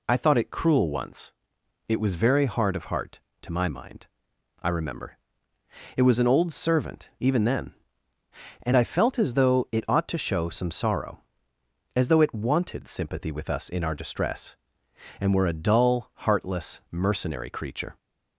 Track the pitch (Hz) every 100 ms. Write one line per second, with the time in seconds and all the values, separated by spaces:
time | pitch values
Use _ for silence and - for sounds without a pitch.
0 | - 127 160 131 - - 165 143 85 71
1 | 50 - - _ _ _ _ _ - 113
2 | 107 85 113 143 139 - 104 87 - 80
3 | - - _ _ - 85 90 64 - -
4 | - _ _ _ _ _ 87 85 78 60
5 | 62 _ _ _ _ _ _ - - -
6 | 127 120 120 135 175 - - 165 85 -
7 | - _ 127 131 107 127 67 _ _ _
8 | _ _ _ - - - - 127 117 -
9 | 233 - 160 120 131 127 - 110 - 131
10 | - 160 - 92 85 - 90 - 113 92
11 | - - _ _ _ _ _ _ _ 127
12 | 127 160 151 107 113 156 180 - - -
13 | 80 78 82 73 - 69 - 90 82 78
14 | - - 73 - - - _ _ _ _
15 | - - 98 95 92 82 82 113 123 123
16 | - _ - 104 - 92 - - _ 85
17 | 95 104 85 67 60 - 69 - - -
18 | _ _ _